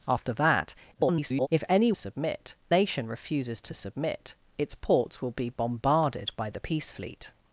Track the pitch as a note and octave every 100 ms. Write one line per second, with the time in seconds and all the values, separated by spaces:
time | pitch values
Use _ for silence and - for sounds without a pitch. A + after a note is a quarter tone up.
0 | - B2 - A2+ D#3 A2+ D2 - - _
1 | C#3 E3+ D3 C3+ F3 D#3+ - F#3+ A#3 G3+
2 | G2 C3+ C#3 - - - _ F3 G3+ -
3 | A#2 A2+ - D3 B2 A2+ - - - -
4 | D3+ - - - _ - D3 - - D#3
5 | - - B2+ A#2+ A#2+ - A#2 A#2+ C3+ D#3
6 | D3+ - G2+ - G#2+ F#2+ - D#3 - -
7 | F#2 - - _ _